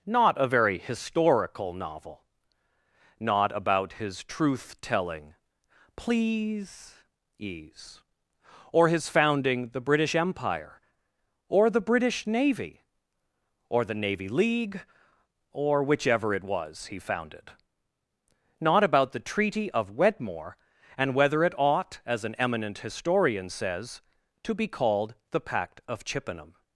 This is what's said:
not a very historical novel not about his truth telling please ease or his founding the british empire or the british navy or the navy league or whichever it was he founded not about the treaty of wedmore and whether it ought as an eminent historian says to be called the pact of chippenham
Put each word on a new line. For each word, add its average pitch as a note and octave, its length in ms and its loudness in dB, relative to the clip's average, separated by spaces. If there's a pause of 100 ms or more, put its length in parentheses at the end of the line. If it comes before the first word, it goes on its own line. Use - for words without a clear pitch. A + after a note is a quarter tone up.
not A3+ 320 4
a C3+ 100 2
very A2 320 4
historical A2+ 920 0
novel D#2+ 500 -12 (960)
not G#2 320 2
about G2 420 0
his G2+ 300 -10
truth - 580 -4
telling E2+ 540 -4 (600)
please A3 1000 -4 (420)
ease D#2+ 640 -14 (720)
or E3 160 8
his E3 220 0
founding C3+ 600 2
the B2+ 120 -6
british D3 340 2
empire A#2 640 -2 (720)
or G#3 200 4
the A3 120 0
british A#3+ 440 0
navy A3 560 -2 (880)
or A#2+ 140 2
the A2 100 -4
navy G2 360 -4
league G#3 520 -2 (680)
or C#3+ 320 0
whichever A#2 500 2
it F#2+ 100 -2
was E2+ 440 -6
he G2+ 100 -10
founded E2 540 -8 (1080)
not E3 240 4
about C#3+ 280 4
the A#2+ 80 -8
treaty G#3 520 -2
of G#2+ 200 -2
wedmore G#2 640 -2 (420)
and C3 180 0
whether C#3+ 280 4
it F3 140 2
ought D3 480 0
as A#2 180 -4
an A2+ 120 -6
eminent A2+ 440 -2
historian A#2 680 -2
says F#2+ 520 -8 (420)
to A3+ 100 -4
be G#3+ 140 -4
called A2 480 -2 (160)
the D#3+ 100 -2
pact - 460 -6
of A#2 160 -8
chippenham F2 520 -10 (200)